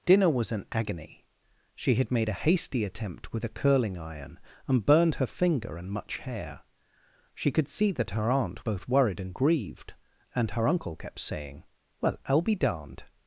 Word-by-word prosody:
Dinner 185 0 +7
was 120 -7 +1
an 105 -4 -3
agony. 95 -8 -5 0.5
She - - +2
had 130 - 0
made 115 -3 +2
a - - -1
hasty 150 - +2
attempt 100 -2 -6
with 115 0 -3
a - - -3
curling 120 -6 +2
iron, 80 -4 -10 0.3
and 125 -6 +2
burned 160 +2 +6
her 130 - +1
finger 140 - -1
and 90 +3 -8
much 100 - -4
hair. - - -7 0.7
She 145 - 0
could 155 -2 +1
see 210 -1 +2
that 120 - -2
her 110 +2 0
aunt 130 0 0
both 105 -1 -5
worried 125 -8 +3
and 95 -1 -7
grieved, 140 - 0 0.4
and 115 -3 0
her 115 -1 0
uncle 160 - 0
kept - - -10
saying, 70 -2 -1 0.4
"Well, - - 0
I'll 140 +3 +4
be 215 +5 +1
darned!" 80 - -3
115 Hz, 180 wpm, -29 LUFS, 100-140 Hz, 0.7 s, Dinner